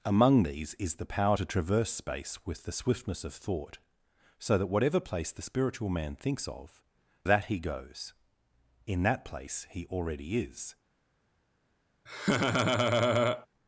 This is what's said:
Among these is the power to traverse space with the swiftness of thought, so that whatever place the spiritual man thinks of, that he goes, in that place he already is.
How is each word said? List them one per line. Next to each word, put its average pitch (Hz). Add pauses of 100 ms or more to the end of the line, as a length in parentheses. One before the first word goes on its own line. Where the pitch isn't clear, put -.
Among 117
these 78
is 92
the -
power 101
to 95
traverse 98
space -
with 85
the -
swiftness -
of 76
thought, 78 (580)
so -
that 92
whatever 143
place 85
the -
spiritual 123
man 78
thinks -
of, 65 (380)
that 101
he 95
goes, 69 (760)
in 90
that 113
place -
he 87
already 82
is. - (3000)